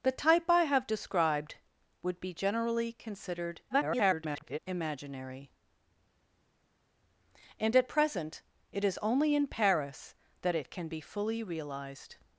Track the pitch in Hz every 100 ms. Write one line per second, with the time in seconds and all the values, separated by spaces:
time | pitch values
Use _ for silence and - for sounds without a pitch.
0 | 254 254 302 339 339 349 311 277 - 220
1 | - 180 160 147 151 - _ _ _ _
2 | 180 175 185 165 196 226 233 233 233 -
3 | - 196 - 175 170 165 _ 269 294 247
4 | 202 165 156 143 - 143 - 180 160 143
5 | 143 135 131 131 139 _ _ _ _ _
6 | _ _ _ _ _ _ _ _ _ _
7 | _ _ _ - - - 220 254 254 302
8 | 302 202 156 - _ _ _ 196 196 180
9 | 214 262 302 294 285 - 208 170 139 -
10 | - _ _ _ 180 165 - - 165 160
11 | - 208 214 226 208 160 147 139 139 139
12 | - - _